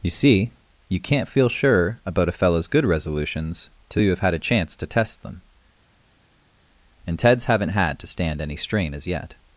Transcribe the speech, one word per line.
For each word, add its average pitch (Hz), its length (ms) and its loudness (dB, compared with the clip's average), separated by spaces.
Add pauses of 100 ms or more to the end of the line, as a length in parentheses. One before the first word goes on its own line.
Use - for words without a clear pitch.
You 92 80 -2
see, 113 420 4 (380)
you 90 100 0
can't - 300 -2
feel 131 200 2
sure 110 560 2
about 87 240 0
a 85 40 -6
fellow's 85 340 2
good 151 180 2
resolutions 80 840 -2 (180)
till - 140 0
you 101 80 4
have 87 100 0
had 92 140 2
a 82 40 -2
chance - 380 -2
to 117 100 -8
test - 360 -2
them, 92 200 -16 (1600)
and 85 120 -4
Ted's 120 260 4
haven't 104 240 0
had 90 300 -2
to - 80 -10
stand 78 340 -4
any 76 160 -6
strain 87 360 -2
as 71 140 -10
yet." - 280 -6 (220)